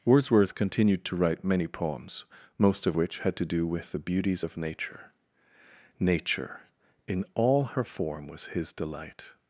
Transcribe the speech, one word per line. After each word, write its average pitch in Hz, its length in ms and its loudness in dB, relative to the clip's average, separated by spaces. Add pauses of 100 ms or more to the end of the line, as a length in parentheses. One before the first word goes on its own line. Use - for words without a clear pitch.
Wordsworth 120 520 6
continued 101 500 2
to - 100 -6
write 85 280 2
many 92 240 2
poems, 76 580 -8 (320)
most 101 300 4
of 82 100 2
which 82 240 0
had 95 160 -2
to 87 100 -2
do 85 220 0
with 82 240 -6
the 90 80 -4
beauties 92 460 -2
of 82 120 -6
nature. - 560 -8 (880)
Nature - 600 -2 (480)
in 95 160 -4 (100)
all 135 300 4
her 131 200 -4
form 76 440 -6
was 76 200 -14
his 82 260 -4
delight. 78 580 -8 (180)